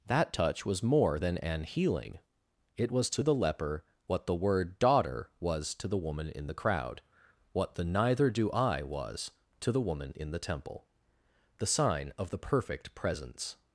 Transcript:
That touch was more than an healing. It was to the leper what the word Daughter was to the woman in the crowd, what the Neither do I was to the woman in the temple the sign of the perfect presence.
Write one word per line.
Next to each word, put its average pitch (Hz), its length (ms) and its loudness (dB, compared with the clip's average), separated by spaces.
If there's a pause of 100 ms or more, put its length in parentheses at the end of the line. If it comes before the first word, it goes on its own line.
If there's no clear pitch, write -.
That 135 260 2
touch 80 320 0
was 95 180 0
more 113 360 4
than 87 220 0
an 80 240 -2
healing. 90 560 -2 (580)
It 117 140 0
was 123 200 2
to 135 140 0
the 151 100 6
leper 78 500 0 (220)
what - 200 0
the 90 80 2
word 92 460 0
Daughter 104 500 4 (100)
was 80 360 -2
to - 120 -8
the 98 100 0
woman 78 320 -4
in 76 180 -8
the 80 80 -6
crowd, 71 480 -2 (500)
what 92 220 -2
the 90 100 -4
Neither 120 460 4
do 107 220 2
I 104 300 0
was 69 500 -6 (280)
to 123 120 0
the 131 80 2
woman 73 360 -2
in 76 160 -6
the 82 60 -4
temple - 480 -6 (720)
the 180 80 -2
sign 78 520 2
of 92 120 -4
the - 80 -4
perfect - 560 -2
presence. 71 600 -6 (180)